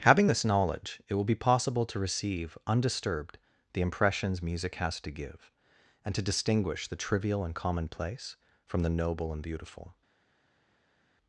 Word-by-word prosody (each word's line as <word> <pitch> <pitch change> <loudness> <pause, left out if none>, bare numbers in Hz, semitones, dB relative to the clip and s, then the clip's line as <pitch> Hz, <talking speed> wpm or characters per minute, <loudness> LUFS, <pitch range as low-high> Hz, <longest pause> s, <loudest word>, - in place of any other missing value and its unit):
Having 205 0 +9
this 115 - +4
knowledge 100 -6 +1
it - - -1
will 100 0 +1
be 115 - +4
possible 125 0 +3
to 115 -3 -6
receive 95 -3 -2
undisturbed 110 - 0 0.4
the - - 0
impressions 95 +1 +2
music 85 +2 -4
has 80 -1 -2
to 75 - -8
give, 70 -2 -12 0.5
and 105 - -3
to 110 - 0
distinguish 100 -1 +1
the - - -7
trivial 105 0 0
and 80 -1 -6
commonplace 85 -4 -4 0.3
from 85 - -1
the 85 - +1
noble 85 -1 -1
and 75 -1 -6
beautiful. 80 0 -10
95 Hz, 150 wpm, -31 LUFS, 85-105 Hz, 0.5 s, Having